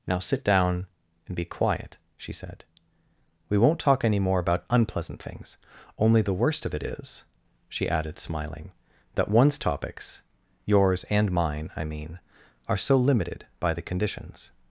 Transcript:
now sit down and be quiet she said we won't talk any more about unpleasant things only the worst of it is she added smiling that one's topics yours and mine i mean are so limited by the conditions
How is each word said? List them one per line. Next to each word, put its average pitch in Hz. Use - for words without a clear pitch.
now 92
sit -
down 92
and 95
be 87
quiet -
she -
said 90
we 104
won't 135
talk 139
any 107
more 95
about 87
unpleasant 98
things -
only 113
the 101
worst 120
of 82
it -
is -
she 90
added 78
smiling 80
that -
one's 127
topics -
yours 98
and 104
mine 78
i 80
mean 78
are 107
so -
limited 123
by 85
the 82
conditions -